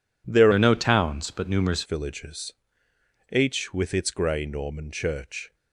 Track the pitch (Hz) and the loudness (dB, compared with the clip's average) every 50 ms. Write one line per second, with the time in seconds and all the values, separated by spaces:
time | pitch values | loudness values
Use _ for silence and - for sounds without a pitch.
0 | _ _ _ _ _ - 113 117 113 107 101 101 110 120 113 - - 123 117 110 | _ _ _ _ _ 0 6 8 8 8 8 6 4 4 4 2 2 2 4 4
1 | 87 78 73 71 - - - - 90 90 98 98 92 92 85 - - - 85 76 | 2 0 -2 -6 -10 -10 -8 -8 -4 -2 0 0 2 0 0 -2 -4 -6 -6 -6
2 | 73 71 69 - - 78 76 - - - _ _ _ _ _ _ _ _ _ _ | -6 -8 -10 -12 -16 -14 -14 -14 -14 -14 _ _ _ _ _ _ _ _ _ _
3 | _ _ _ _ _ _ - 127 135 131 - - - - - 92 92 - - 95 | _ _ _ _ _ _ 0 0 0 0 -2 -6 -8 -6 -4 -4 -2 0 -2 -2
4 | - - - - 87 80 78 76 76 76 71 71 71 73 76 76 76 76 - - | -2 -4 -4 -2 -2 -2 0 -2 -4 -6 -6 -6 -6 -6 -8 -10 -12 -10 -8 -4
5 | - 82 78 67 65 _ - - - - _ _ _ _ | -4 -4 -4 -4 -10 _ -14 -14 -14 -14 _ _ _ _